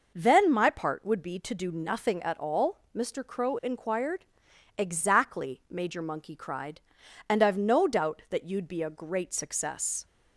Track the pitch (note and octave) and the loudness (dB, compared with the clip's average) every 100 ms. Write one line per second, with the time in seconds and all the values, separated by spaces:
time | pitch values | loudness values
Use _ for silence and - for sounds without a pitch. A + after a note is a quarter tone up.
0 | _ F3 F#3+ E4 G4+ A3 B3+ - D#3 - | _ 0 6 8 8 6 4 2 -2 -2
1 | G3 G#3+ F3 F3+ - F#3 F3+ E3 E3 A3 | -2 -2 -2 -8 -6 -6 -4 -4 -4 -2
2 | - F3+ - D#3+ D3+ D#3+ D4 - _ G#3 | 0 -2 -4 -4 -4 0 0 -2 _ -8
3 | B3 - B3 - B3 C#4 B3+ B3 A3+ A3 | -6 -8 -10 -4 -4 -2 -4 -6 -4 -2
4 | C#4 F#4 _ _ _ _ _ - F#3+ E3 | -2 -6 _ _ _ _ _ -6 -4 -2
5 | G3 G3+ C4 F3+ C3+ B2+ _ F3+ F3+ F3 | 4 4 2 -6 -8 -10 _ -6 -6 -6
6 | D#3+ D#3 - D3+ - C3+ C#3 D#3 _ _ | -6 -8 -10 -14 -8 -8 -8 -14 _ _
7 | - - - G#3+ G#3 G3 G3+ C4+ F#4 A3 | -20 -20 -2 4 4 4 2 4 4 2
8 | D#3 - _ F3+ E3 F#3+ E3 F3 D#3 D#3 | -2 -4 _ -6 -4 -6 -6 -6 -6 -8
9 | D#3 F#3 F3 - D3+ - D3 C3+ - - | -6 -4 -4 -8 -6 -6 -6 -4 -4 -6
10 | - _ _ | -10 _ _